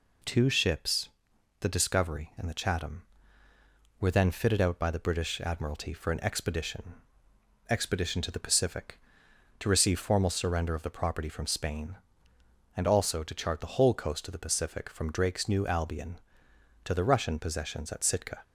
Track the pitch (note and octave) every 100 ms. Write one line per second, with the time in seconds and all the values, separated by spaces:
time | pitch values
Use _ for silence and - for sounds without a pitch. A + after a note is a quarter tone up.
0 | _ _ - A#2+ C3 - F#2+ D2+ - -
1 | - _ _ _ _ _ G2+ - - F#2+
2 | E2+ D2+ D#2 - E2+ - - E2+ D2+ D#2+
3 | - - - - - _ _ _ _ _
4 | F#2+ G2 F#2 - A#2 G#2 F2+ F2 E2 D#2+
5 | F2 E2 D#2+ - E2+ E2 D2+ D2 - D#2
6 | - D#2+ G2+ - - E2+ - - F2+ E2+
7 | _ _ _ _ _ _ - - - F#2
8 | F2 F2+ - - - - F2+ - - -
9 | _ _ _ _ _ _ G2+ F#2+ G#2+ F2
10 | - G#2 F#2 - F2+ F2 E2+ D#2+ - -
11 | E2+ E2 D#2 - D#2 - D#2 D2+ D2+ F#2
12 | _ _ _ _ _ _ _ - F2 G#2
13 | - D#2+ D#2+ - - D#2+ E2 - C3 -
14 | D#2 D2 - F2+ - - D#2+ - - -
15 | D#2+ D2+ F#2 - - G2 G2 E2+ D#2+ D2+
16 | D#2 E2+ _ _ _ _ _ - - F2
17 | G2 C3+ - D#2 E2 D#2 D2 - D2+ -
18 | - - - - -